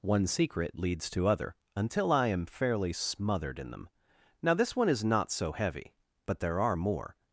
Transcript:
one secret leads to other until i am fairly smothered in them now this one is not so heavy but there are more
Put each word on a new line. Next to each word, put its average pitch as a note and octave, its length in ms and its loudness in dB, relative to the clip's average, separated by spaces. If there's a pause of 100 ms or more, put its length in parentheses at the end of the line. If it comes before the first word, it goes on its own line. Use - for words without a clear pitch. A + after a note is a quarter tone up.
one G2+ 260 2
secret F2+ 500 0
leads F2 340 -2
to F2+ 160 2
other - 280 0 (200)
until E3+ 360 0
i C3+ 160 4
am F2+ 180 0
fairly G#2 480 0
smothered E2 640 -2
in B1+ 120 -10
them F#2+ 180 -14 (520)
now E3 120 2
this G#3+ 220 0
one A#3 140 2
is A#2 140 2
not A2 280 2
so E2 200 -2
heavy F2+ 440 -4 (300)
but G2 140 -2
there E2+ 200 0
are G#2+ 160 2
more E2+ 440 -2 (160)